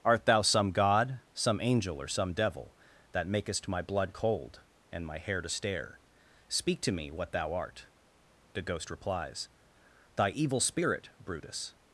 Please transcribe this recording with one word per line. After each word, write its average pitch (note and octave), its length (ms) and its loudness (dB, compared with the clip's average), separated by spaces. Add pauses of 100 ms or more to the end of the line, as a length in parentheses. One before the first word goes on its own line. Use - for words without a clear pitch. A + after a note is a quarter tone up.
Art A2+ 220 6
thou A2 160 8
some G2+ 300 4
god, G#2 480 4 (120)
some G#2 300 0
angel G2 400 2
or C#2 60 -8
some F#2 260 -2
devil, D#2+ 420 -2 (360)
That F2 160 -2
makest G2+ 400 -2
my F2+ 160 -2
blood F#2+ 320 -2
cold, F#2+ 480 -2 (300)
and E2+ 140 -6
my D#2 120 -8
hair F#2 240 -4
to E2 80 -8
stare? F2 500 -6 (480)
Speak - 340 -2
to B2 100 0
me, D2+ 200 -6
what E2+ 220 -6
thou D#2+ 180 -2
art." - 360 -6 (680)
The G2 80 -4
Ghost E2+ 280 -4
replies: E2+ 600 -6 (680)
"Thy G2+ 140 4
evil C3 320 0
spirit, - 480 -2 (100)
Brutus! - 540 -10 (200)